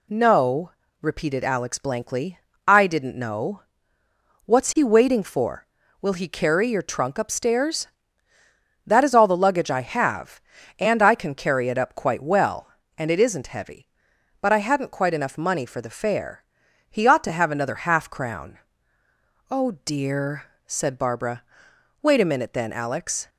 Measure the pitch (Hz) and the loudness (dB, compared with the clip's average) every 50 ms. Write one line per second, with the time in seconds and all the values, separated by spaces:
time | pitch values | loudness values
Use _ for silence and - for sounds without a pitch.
0 | _ _ 208 220 233 233 208 160 131 127 127 147 180 - _ _ _ _ _ _ | _ _ -2 2 4 6 6 6 4 2 0 -4 -6 -10 _ _ _ _ _ _
1 | - 156 - - - 151 135 131 - 135 131 123 123 123 - - - 143 127 120 | -6 -6 -6 -4 -6 -4 -4 -2 -2 -2 -2 -2 -4 -6 -8 -8 -6 -6 -6 -6
2 | 120 - 131 123 143 190 175 _ _ _ _ _ _ - 202 208 202 185 165 156 | -6 -6 -6 -6 -6 -6 -10 _ _ _ _ _ _ 6 6 6 6 4 0 -4
3 | 131 127 - 123 123 113 107 107 123 175 202 - _ _ _ _ _ _ _ _ | -4 -6 -8 -6 -6 -6 -4 -4 -4 -6 -8 -10 _ _ _ _ _ _ _ _
4 | _ _ _ _ _ _ _ _ _ - 220 262 - - - 320 294 226 208 220 | _ _ _ _ _ _ _ _ _ 2 2 2 2 2 0 2 4 6 6 6
5 | 247 262 262 220 180 - - 139 120 92 62 - _ _ _ _ _ _ _ _ | 6 6 4 0 0 -2 -2 -2 -2 -2 -4 -10 _ _ _ _ _ _ _ _
6 | - 196 190 175 190 156 - - 185 151 156 180 220 247 233 185 160 - - - | -4 -4 -4 -4 -6 -8 -4 -2 0 2 2 2 0 0 -2 -4 -4 -4 -4 -4
7 | 131 127 135 - 214 - - - - 233 233 240 277 311 320 - - _ _ _ | -4 -4 -4 -6 -6 -6 -6 -2 0 0 0 2 0 -2 -4 -6 -10 _ _ _
8 | _ _ _ _ _ _ _ _ _ _ _ _ _ _ _ _ _ - 202 240 | _ _ _ _ _ _ _ _ _ _ _ _ _ _ _ _ _ 4 4 4
9 | 269 285 240 233 220 196 180 175 185 196 190 175 160 - 139 131 123 - - 240 | 4 6 6 6 6 6 4 4 2 2 2 2 -2 -2 -4 -4 -4 -6 -4 -2
10 | 220 139 107 87 - - - - _ _ _ - - - _ - 190 220 233 226 | -2 0 -2 -4 -12 -16 -20 -20 _ _ _ -20 -20 -20 _ -2 0 0 2 6
11 | 208 202 233 - - 160 135 - - 165 139 131 123 123 123 127 127 - _ - | 6 4 4 4 -2 -8 -8 -4 -2 0 0 0 0 -2 -2 -2 -4 -4 _ -2
12 | - 139 117 - 131 151 196 202 160 107 90 - - _ _ _ _ _ _ - | -2 -2 -2 -2 -2 0 2 2 2 2 -2 -6 -12 _ _ _ _ _ _ -8
13 | 160 156 170 175 233 262 196 143 120 - - 110 92 - - - _ _ _ _ | -2 -2 2 2 2 2 0 -6 -10 -10 -12 -12 -12 -12 -16 -20 _ _ _ _
14 | _ _ _ _ _ _ _ _ - 202 214 214 202 226 285 277 247 - - - | _ _ _ _ _ _ _ _ 0 2 2 2 2 0 -2 -2 -2 -10 -4 -2
15 | 190 175 170 151 143 131 - - 160 185 185 160 123 - - 127 117 117 - - | -2 -2 0 -2 -4 -6 -6 -4 -4 -2 -2 -2 -6 -8 -10 -12 -12 -12 -12 -6
16 | - 214 190 127 76 62 - - _ _ _ _ _ _ _ _ _ _ - 214 | -4 -2 -2 -2 -4 -8 -16 -18 _ _ _ _ _ _ _ _ _ _ -6 0
17 | 214 240 294 320 - - 160 170 175 151 151 143 143 131 107 - - 170 170 160 | 4 4 4 4 2 -6 -2 -2 -2 0 0 -4 -4 -4 -6 -6 -2 0 0 0
18 | - - - - 135 117 107 80 69 71 - - _ _ _ _ _ _ _ _ | 0 -6 -10 -8 -8 -8 -8 -10 -12 -16 -20 -20 _ _ _ _ _ _ _ _
19 | _ _ _ _ _ _ _ _ _ _ 254 269 262 254 196 - _ - 147 143 | _ _ _ _ _ _ _ _ _ _ -4 -2 -2 -2 -4 -8 _ -6 -4 -4
20 | 139 139 139 143 139 139 147 143 - _ _ _ _ _ - - - 143 131 123 | -2 -2 -2 -2 -2 -4 -6 -10 -14 _ _ _ _ _ -8 -4 -4 -4 -2 -2
21 | 135 123 120 117 127 120 120 120 _ _ _ - - _ _ _ _ _ _ _ | -2 -2 -2 -2 -4 -6 -6 -8 _ _ _ -20 -20 _ _ _ _ _ _ _
22 | - 302 285 254 196 165 143 127 120 - - 131 117 110 - 117 117 117 127 165 | 2 2 4 4 4 2 0 -2 -4 -4 -4 -6 -4 -4 -6 -6 -6 -6 -6 -8
23 | 175 - - - - _ _ | -6 -8 -8 -8 -8 _ _